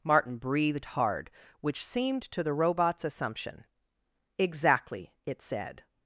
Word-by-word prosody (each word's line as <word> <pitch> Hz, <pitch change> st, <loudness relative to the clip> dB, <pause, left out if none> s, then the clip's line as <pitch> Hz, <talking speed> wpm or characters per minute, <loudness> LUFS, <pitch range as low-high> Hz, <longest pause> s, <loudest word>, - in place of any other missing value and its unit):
Martin 150 Hz, -6 st, +4 dB
breathed 145 Hz, +3 st, 0 dB
hard, -, -, -1 dB, 0.3 s
which 150 Hz, -2 st, -1 dB
seemed 260 Hz, +1 st, +1 dB
to 175 Hz, -, -4 dB
the 150 Hz, -2 st, -1 dB
robot's 170 Hz, +1 st, +2 dB
assumption. 120 Hz, -7 st, -4 dB, 0.7 s
"Exactly," 175 Hz, -6 st, +2 dB
it -, -, -6 dB
said. -, -, -5 dB
155 Hz, 120 wpm, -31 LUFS, 145-175 Hz, 0.7 s, Martin